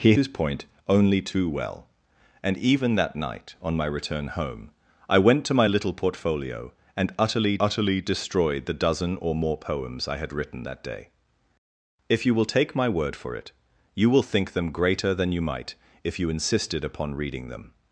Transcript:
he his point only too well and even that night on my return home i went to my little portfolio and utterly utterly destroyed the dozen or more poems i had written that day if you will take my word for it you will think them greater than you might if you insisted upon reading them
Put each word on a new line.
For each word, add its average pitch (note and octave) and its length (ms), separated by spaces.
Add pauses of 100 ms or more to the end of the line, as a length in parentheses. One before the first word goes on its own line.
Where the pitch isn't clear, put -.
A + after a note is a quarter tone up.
he A2 140
his C3+ 120
point D2 380 (240)
only G2 320
too F#2 280
well A#1 380 (560)
and F#2+ 160
even B2+ 380
that E2 180
night C2+ 480
on E2 140
my D#2 80
return D2 420
home A#1+ 440 (380)
i F#2+ 100
went B2 260
to C#3 100
my A2+ 140
little G2+ 260
portfolio C#2 800 (240)
and F#2+ 220
utterly G#2+ 420
utterly G2+ 420
destroyed D#2+ 640
the E2 80
dozen F2 480
or E2 120
more D#2 220
poems B1+ 500
i C#2+ 120
had D2+ 120
written C2+ 340
that C2 200
day G#1+ 240 (1000)
if A2+ 160
you A#2+ 80
will A2+ 100
take - 320
my B2+ 140
word D#2 260
for B1 180
it A1 160 (440)
you G#2+ 160
will C3 120
think G2 300
them E2+ 200
greater F#2 420
than F2+ 180
you F2 80
might C2+ 340 (300)
if E2+ 140
you F2 100
insisted D#2+ 560
upon D2 300
reading C2+ 340
them A#1 220 (220)